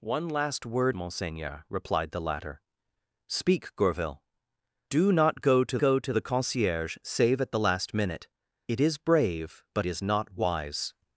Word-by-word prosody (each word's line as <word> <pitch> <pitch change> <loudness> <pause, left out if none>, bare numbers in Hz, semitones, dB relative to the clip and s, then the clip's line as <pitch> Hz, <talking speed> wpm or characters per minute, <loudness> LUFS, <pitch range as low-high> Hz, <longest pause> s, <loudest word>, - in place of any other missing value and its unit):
"One 160 +2 -2
last 145 -4 -2
word 125 +2 +1
monseigneur," 80 -4 -7
replied - - -2
the 90 - -5
latter. 80 -2 -6 0.7
"Speak, 185 -1 0
Gourville." 80 -7 0 0.7
"Do 180 +8 +4
not 160 -3 +4
go 130 -2 +5
to - - -2
go 135 -2 +4
to 130 - -3
the 110 - +2
concierge 110 -10 -1
save 130 +3 +3
at 135 - -2
the 110 - 0
last 90 -4 +1
minute; 100 -7 -2 0.4
it 120 +2 -1
is 155 +1 +3
brave, 115 - +1
but - - 0
is 90 -1 -3
not 105 0 -1
wise. 80 -5 -2
105 Hz, 155 wpm, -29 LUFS, 85-135 Hz, 0.7 s, go